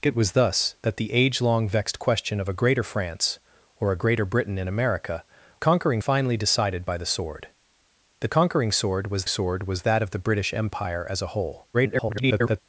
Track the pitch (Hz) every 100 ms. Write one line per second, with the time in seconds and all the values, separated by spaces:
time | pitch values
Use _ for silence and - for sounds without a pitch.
0 | 147 117 104 131 113 - - - 113 -
1 | 110 120 135 131 120 113 110 107 101 -
2 | - 113 - 104 95 92 120 131 104 110
3 | 90 82 - - _ _ _ _ 101 90
4 | 113 117 98 117 101 95 92 101 123 92
5 | - 82 - - - _ 156 170 165 113
6 | 120 135 131 113 104 - 101 90 90 87
7 | 85 - 82 76 - _ _ _ _ _
8 | _ _ - 156 170 160 113 - 104 95
9 | 98 101 90 - 92 90 92 92 113 110
10 | 104 98 101 104 95 110 107 - 95 87
11 | 87 98 92 107 85 - - 120 131 127
12 | 110 107 131 107 120 107